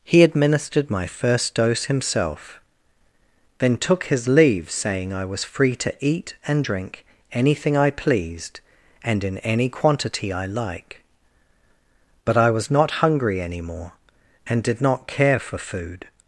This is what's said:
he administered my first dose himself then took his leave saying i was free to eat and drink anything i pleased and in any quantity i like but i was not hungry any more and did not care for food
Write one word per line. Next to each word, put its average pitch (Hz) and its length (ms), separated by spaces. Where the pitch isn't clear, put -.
he 170 200
administered 147 680
my 92 180
first - 480
dose 113 300
himself 101 760
then 123 180
took - 280
his 123 220
leave 127 440
saying 95 420
i 95 120
was 95 200
free 131 320
to - 240
eat 151 340
and 147 180
drink 98 420
anything 143 440
i 143 140
pleased 85 720
and 107 200
in 95 160
any 117 300
quantity 123 640
i 92 140
like 101 540
but 113 120
i 117 140
was 110 200
not 147 320
hungry 123 380
any 87 200
more 85 320
and 117 160
did 117 160
not 135 280
care 139 320
for - 180
food 87 480